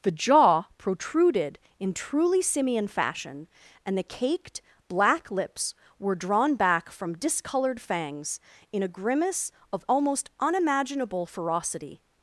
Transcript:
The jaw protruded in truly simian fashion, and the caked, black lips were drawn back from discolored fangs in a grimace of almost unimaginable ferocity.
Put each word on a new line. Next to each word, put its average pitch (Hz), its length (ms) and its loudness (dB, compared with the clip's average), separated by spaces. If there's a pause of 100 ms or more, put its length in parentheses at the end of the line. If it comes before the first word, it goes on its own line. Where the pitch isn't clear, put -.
The 196 80 2
jaw 185 540 6 (120)
protruded 202 800 0 (200)
in 190 140 -2
truly 349 480 2
simian 254 460 0
fashion, 143 600 -4 (380)
and 190 120 0
the 185 60 -2
caked, - 580 -4 (260)
black 208 440 2
lips - 420 -4 (260)
were 196 160 -2
drawn 208 400 0
back 180 340 2
from 170 280 -8
discolored 262 640 -2
fangs 151 600 -6 (320)
in 202 120 -2
a 190 40 -2
grimace 254 640 -2 (200)
of 185 180 -8
almost 277 500 0
unimaginable 277 880 -2
ferocity. 165 760 -6 (220)